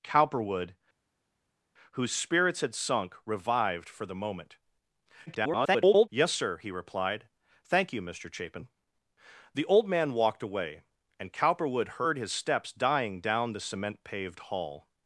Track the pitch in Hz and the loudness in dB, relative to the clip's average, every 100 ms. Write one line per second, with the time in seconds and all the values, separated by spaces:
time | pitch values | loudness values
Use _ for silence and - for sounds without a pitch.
0 | - 147 151 131 104 92 90 - _ _ | 6 6 6 2 0 -2 -4 -10 _ _
1 | _ _ _ _ _ _ _ _ - - | _ _ _ _ _ _ _ _ -12 -4
2 | 123 - - 170 180 - 135 - - 120 | -4 -4 0 2 2 0 -4 -4 0 0
3 | 92 - - 107 90 120 104 85 - - | -2 -10 -6 -4 0 2 2 -2 -8 -12
4 | 95 92 107 90 78 - _ _ _ _ | -10 -6 -6 -6 -12 -20 _ _ _ _
5 | _ - - - 107 - 139 117 185 208 | _ -20 -10 -2 -2 0 2 6 8 8
6 | 226 117 170 - 113 85 104 90 - 98 | 4 2 2 2 -2 -4 -6 -8 -6 -4
7 | 92 104 - _ _ _ _ 180 190 117 | -2 -4 -10 _ _ _ _ 0 0 -6
8 | 87 82 85 - 85 87 120 _ _ _ | -6 -10 -12 -10 -10 -10 -14 _ _ _
9 | _ _ - - - - 156 202 208 175 | _ _ -20 -20 -10 -6 4 4 4 0
10 | 151 117 110 - 110 98 82 80 _ _ | 2 4 2 2 -6 -4 -6 -8 _ _
11 | _ _ 95 - 151 175 156 123 104 - | _ _ -12 0 0 2 0 0 -2 -2
12 | 143 147 104 - - 131 - - 123 147 | -2 -2 -6 -6 -2 -2 -2 -2 0 0
13 | 113 92 107 113 120 101 - 98 104 107 | -2 -4 -2 0 0 -4 -8 -6 -6 -8
14 | - 104 92 95 - 95 78 71 _ _ | -10 -8 -8 -10 -8 -6 -6 -10 _ _